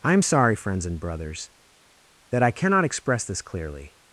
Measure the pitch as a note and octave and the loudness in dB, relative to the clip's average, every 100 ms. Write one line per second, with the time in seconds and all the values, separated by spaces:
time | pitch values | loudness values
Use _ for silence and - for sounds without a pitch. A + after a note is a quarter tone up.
0 | D3+ G3 - D3 A#2+ G#2+ G#2 F#2+ F2 E2+ | 4 2 4 4 4 2 -2 -4 -4 -6
1 | E2+ D#2+ D#2 D#2 - _ _ _ _ _ | -6 -6 -8 -10 -16 _ _ _ _ _
2 | _ _ _ B2 A#2+ - F#3+ G3 D#3+ - | _ _ _ 2 2 2 2 4 2 -2
3 | - A#2+ - F#2+ - F#2 D#2 C#2+ D2 _ | -2 -2 -2 -8 -8 -8 -8 -10 -16 _
4 | _ | _